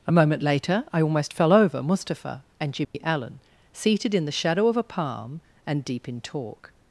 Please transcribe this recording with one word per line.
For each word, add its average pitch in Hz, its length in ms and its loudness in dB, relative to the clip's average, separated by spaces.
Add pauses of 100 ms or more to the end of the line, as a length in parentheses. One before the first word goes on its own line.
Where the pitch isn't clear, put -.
A - 40 0
moment 156 300 6
later, 147 500 0
I 165 100 0
almost 156 320 0
fell 165 200 4
over 190 300 4
Mustafa 139 600 -4 (160)
and 147 140 -4
Jimmy - 300 -6
Allen, 147 380 -4 (300)
seated 214 440 0
in 165 100 2
the 147 60 -4
shadow 175 360 0
of 233 100 2
a 233 60 -2
palm 131 580 -6 (240)
and 143 200 -4
deep 127 240 -6
in 120 120 -8
talk. - 520 -10 (160)